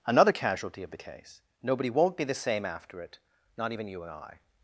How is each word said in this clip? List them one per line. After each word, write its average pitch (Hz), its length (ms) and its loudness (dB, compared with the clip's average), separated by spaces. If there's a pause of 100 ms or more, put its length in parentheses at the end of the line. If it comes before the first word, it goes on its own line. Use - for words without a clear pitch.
"Another 131 260 8
casualty 98 540 -2
of 82 80 -10
the 80 60 -10
case. - 460 -16 (220)
Nobody 127 260 0
won't 170 280 2
be 156 80 -2
the 135 100 -2
same 104 300 -2
after 87 360 -8
it, - 180 -14 (380)
not 113 160 -2
even 110 160 -6
you 92 160 -8
and 85 80 -10
I." 78 280 -14 (240)